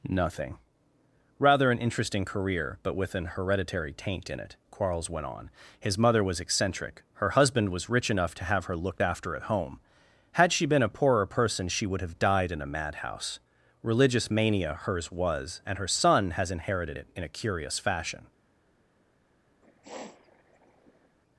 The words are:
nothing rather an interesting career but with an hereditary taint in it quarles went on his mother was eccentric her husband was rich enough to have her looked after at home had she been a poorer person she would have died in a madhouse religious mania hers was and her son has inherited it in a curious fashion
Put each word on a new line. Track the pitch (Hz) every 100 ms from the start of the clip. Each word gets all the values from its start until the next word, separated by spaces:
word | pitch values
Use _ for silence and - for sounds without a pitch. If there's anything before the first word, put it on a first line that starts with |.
nothing | - 92 80 - 67 - _ _ _ _ _ _ _ _
rather | 143 143 131
an | 117
interesting | 117 - 110 101
career | 95 104 95 90 69 -
but | 95
with | 78 92
an | 95 85 -
hereditary | 92 98 92 92 76
taint | - - 87 -
in | 65
it | 50 - _
quarles | - 98 85 82
went | 80 69
on | 55 58 - - -
his | 110 95
mother | 117 113
was | 95 87
eccentric | 87 - 101 - - - _
her | - 101
husband | 131 139 120 101
was | 87 -
rich | 120 -
enough | 101 85
to | -
have | 87 101
her | 87
looked | 87 92 -
after | 95 85 90
at | 73
home | - 107 71 67 _ _ _ _ _
had | - 175
she | - 156
been | 147
a | 107 -
poorer | 139 117
person | 95 - 113 - 90
she | - 104
would | 92
have | 87 82
died | 104 98 90
in | 80
a | 71
madhouse | 76 78 71 62 52 - - _ _ _ _
religious | 113 113 135 120 -
mania | 107 110 104 80
hers | 85 - 90 -
was | 87 87 73 73 -
and | - 98
her | 95
son | - 175 143 95
has | 80 90
inherited | 87 - 92 82 71
it | - -
in |
a | 80
curious | - 110 90 69 -
fashion | - 87 80 - - _ _ _ _ _ _ _ _ _ _ _ _ _ _ _ - - - - _ _ _ _ _ _ _ _ _ _ _